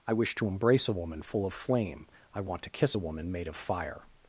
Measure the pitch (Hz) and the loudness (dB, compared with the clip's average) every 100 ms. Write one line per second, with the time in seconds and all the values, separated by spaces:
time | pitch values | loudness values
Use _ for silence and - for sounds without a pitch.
0 | - 113 113 - 107 95 117 127 - 95 | 0 2 2 0 -2 4 6 6 4 0
1 | 82 80 - 110 95 - - 123 98 67 | -4 -8 -4 -2 -2 -4 0 2 2 -4
2 | - - - 101 95 87 - - 139 107 | -16 -20 -10 -8 -4 -6 -8 0 2 2
3 | 82 78 85 90 85 76 - 90 73 - | 0 -4 -4 -4 -6 -6 -4 -4 -4 -8
4 | - - | -16 -20